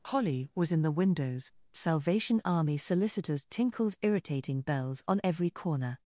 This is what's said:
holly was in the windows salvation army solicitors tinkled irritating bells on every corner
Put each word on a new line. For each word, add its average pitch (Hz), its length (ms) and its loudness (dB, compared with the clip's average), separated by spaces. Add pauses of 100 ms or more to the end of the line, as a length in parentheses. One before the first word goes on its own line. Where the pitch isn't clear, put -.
holly 147 500 0
was 175 160 2
in 160 100 4
the 156 100 2
windows 147 600 0 (220)
salvation 175 720 2
army 160 320 2
solicitors 180 720 0
tinkled 226 520 -2
irritating 143 600 -2
bells 135 460 -4
on 196 160 2
every 175 260 0
corner 131 500 -4 (200)